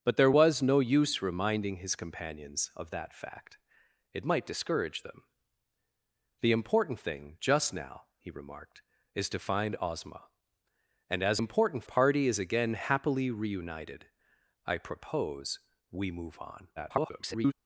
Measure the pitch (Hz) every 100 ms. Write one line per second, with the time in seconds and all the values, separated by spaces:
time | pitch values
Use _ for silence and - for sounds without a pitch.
0 | - 117 135 143 160 151 131 139 120 143
1 | 147 - 98 87 104 107 101 92 92 -
2 | 85 - 82 76 73 71 - - 82 87
3 | 78 - - - - - _ _ _ _
4 | _ - 135 160 - - - 156 82 -
5 | - - _ _ _ _ _ _ _ _
6 | _ _ _ _ 120 113 110 220 170 117
7 | - 71 73 80 - 143 - 92 67 -
8 | _ _ 90 71 71 71 - - _ _
9 | _ - 101 101 - 98 107 104 87 82
10 | - - - _ _ _ _ _ _ _
11 | _ 92 95 107 113 - 220 139 - -
12 | 135 143 135 104 92 113 117 110 - 139
13 | 156 135 131 110 107 95 85 80 78 -
14 | - _ _ _ _ _ - 87 - 80
15 | - 156 87 71 69 - _ _ _ 90
16 | 98 85 82 - - - - 80 76 143
17 | 156 - - 113 127 -